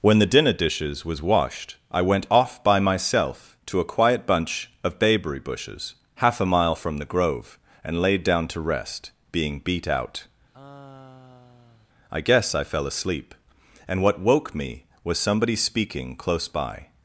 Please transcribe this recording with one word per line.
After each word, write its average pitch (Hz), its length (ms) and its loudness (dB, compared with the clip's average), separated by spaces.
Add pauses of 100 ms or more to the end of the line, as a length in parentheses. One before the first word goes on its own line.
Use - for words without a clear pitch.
When 107 160 6
the 101 140 4
dinner 135 220 6
dishes 76 520 -4
was 80 160 -4
washed 80 540 0 (160)
I 90 100 0
went 95 300 2
off - 320 2
by 101 160 4
myself 95 760 -2 (120)
to 92 120 -2
a 85 60 0
quiet 117 400 2
bunch - 460 -2 (120)
of 87 140 -4
bayberry 90 400 0
bushes - 560 -10 (220)
half 120 260 0
a 101 40 2
mile 87 280 4
from 78 240 -6
the 73 80 -8
grove 82 540 -2 (240)
and 85 180 -4
laid 95 220 2
down 85 260 2
to 85 120 -8
rest, 78 500 -6 (220)
being 76 260 -2
beat 87 300 -4
out. 65 380 -4 (1900)
I 80 80 -4
guess 117 340 4
I 73 80 0
fell 73 240 -2
asleep, - 480 -4 (540)
and 92 140 0
what 101 180 2
woke 127 340 2
me 69 300 -8 (180)
was 85 160 -2
somebody 107 380 0
speaking 65 580 -4
close 85 320 -2
by. 67 420 -8 (160)